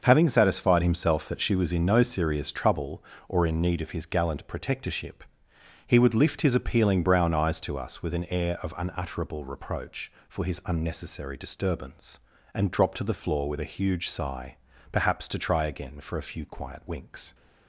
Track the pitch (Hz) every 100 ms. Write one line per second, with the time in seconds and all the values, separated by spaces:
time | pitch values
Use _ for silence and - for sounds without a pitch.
0 | - 131 165 120 98 - 95 87 87 85
1 | 85 78 - 85 - 95 87 85 87 110
2 | 120 - 80 76 71 - 113 73 69 82
3 | - - _ 90 85 80 87 85 78 87
4 | - 90 85 76 - 87 - 135 95 -
5 | - - - _ _ _ - - _ 120
6 | 123 110 156 - 139 120 - 117 107 95
7 | 87 92 85 80 80 80 - 71 64 -
8 | 85 85 87 90 87 87 85 - 90 92
9 | 85 - 78 76 67 69 - 78 65 -
10 | - _ _ - 87 82 - 85 82 -
11 | 80 - 69 67 - - 98 82 67 -
12 | - - _ _ _ 110 98 - 95 -
13 | 104 101 - 76 73 73 73 - 98 90
14 | - - 71 65 64 - _ - - 101
15 | - - - - - 82 78 73 67 71
16 | - 85 - 82 76 - 67 67 - 78
17 | - - - _ _ _